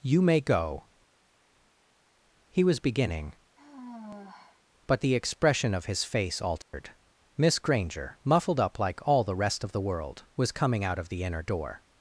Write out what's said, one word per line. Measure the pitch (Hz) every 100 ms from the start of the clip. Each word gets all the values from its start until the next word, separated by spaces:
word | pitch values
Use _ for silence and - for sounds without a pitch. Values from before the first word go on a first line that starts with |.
"You | 131 160
may | 180 160
go..." | 143 98 82 76 - _ _ _ _ _ _ _ _ _ _ _ _ _ _ _ _
he | -
was | 180 156
beginning. | 143 123 110 82 73 - _ _ 294 277 247 233 214 208 196 - - _ _ _ -
But | 131
the | 139
expression | 123 - - 160 131 120
of | 95 -
his | 98
face | - 117 92 -
altered. | 92 82 - - - - _ _ _ -
Miss | 160 -
Granger, | - 127 85 76 69 -
muffled | 135 165 - 139
up | 95 -
like | 98 87
all | - 139
the | 104
rest | 95 101 -
of | 104
the | 104
world, | 98 87 73 - - -
was | 127
coming | - 139 113
out | 98 90
of | 85
the | 90
inner | 90 82
door. | 80 90 71 - _ _